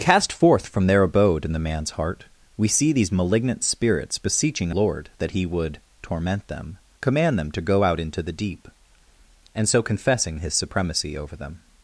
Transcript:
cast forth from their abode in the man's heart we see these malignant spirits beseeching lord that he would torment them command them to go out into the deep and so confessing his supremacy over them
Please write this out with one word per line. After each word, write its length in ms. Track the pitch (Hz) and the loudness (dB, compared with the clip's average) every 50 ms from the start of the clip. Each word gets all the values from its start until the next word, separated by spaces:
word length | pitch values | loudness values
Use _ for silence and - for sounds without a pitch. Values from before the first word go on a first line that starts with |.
cast 320 | - 185 180 208 - - - | 4 4 4 4 4 0 0
forth 340 | - 170 170 151 - - | 4 6 6 6 4 2
from 200 | - - 107 92 | -4 -2 2 4
their 160 | 92 98 98 98 | 4 6 6 4
abode 420 | 85 - 101 104 101 82 78 76 | 4 4 4 4 4 2 2 -2
in 60 | 78 80 | -4 -4
the 60 | 80 | -2
man's 320 | 80 80 80 76 78 - | -2 -2 -4 -4 -6 -6
heart 340 | - - 78 82 - - - - _ _ _ _ - | -4 -4 -4 -4 -4 -8 -14 -20 _ _ _ _ -2
we 100 | - 107 | 0 0
see 240 | 104 - - 143 156 | 0 2 2 2 2
these 200 | 151 131 104 87 | 2 2 2 2
malignant 520 | 101 90 90 87 104 113 120 131 113 - - | 2 0 2 2 2 2 2 0 -2 -2 -2
spirits 540 | - - _ 117 117 98 73 - - - | -4 -2 _ 0 0 2 0 -2 -6 -8
beseeching 560 | - - 101 - - - 156 151 - 95 85 | -6 -4 -2 -2 0 0 -2 -2 -2 -4 -2
lord 400 | 85 95 107 98 78 73 73 - _ - | 0 2 0 0 0 -4 -10 -14 _ -6
that 140 | 87 80 | -6 -2
he 120 | 82 92 92 | 0 -2 -2
would 380 | 85 87 85 82 78 73 - _ _ _ _ | 0 -2 -2 -2 -4 -6 -10 _ _ _ _
torment 460 | - - 87 82 82 90 98 104 - - | -8 -6 -4 -2 -2 -2 -2 -4 -6 -8
them 300 | 76 - - - 101 - _ _ _ _ | -10 -10 -10 -12 -14 -16 _ _ _ _
command 380 | - 131 131 151 165 165 131 95 | -2 0 0 2 0 0 0 -2
them 120 | 76 76 - | -4 -4 -6
to 80 | 98 | -6
go 220 | 82 90 98 101 101 | -2 0 2 2 4
out 160 | 90 85 80 | 2 2 0
into 220 | 82 80 - - | -4 -4 -6 -6
the 100 | 80 90 | -6 -6
deep 360 | 82 - 107 101 82 - _ - _ _ _ _ _ _ _ _ _ _ _ _ _ _ _ - _ | -6 -6 -6 -6 -6 -10 _ -20 _ _ _ _ _ _ _ _ _ _ _ _ _ _ _ -10 _
and 120 | 113 110 | -2 0
so 140 | - - 120 | 2 2 2
confessing 600 | 110 - 107 - - 135 127 117 - 90 80 76 | 2 2 -4 -2 2 0 0 0 0 -4 -4 -6
his 120 | 87 78 - | -6 -4 -4
supremacy 640 | - - - - 101 92 85 78 - - 76 73 | -4 -4 -2 -2 -2 -2 0 -2 -4 -4 -6 -8
over 180 | 69 73 73 - | -8 -10 -10 -12
them 280 | - 69 73 85 87 _ _ _ _ | -12 -12 -14 -14 -16 _ _ _ _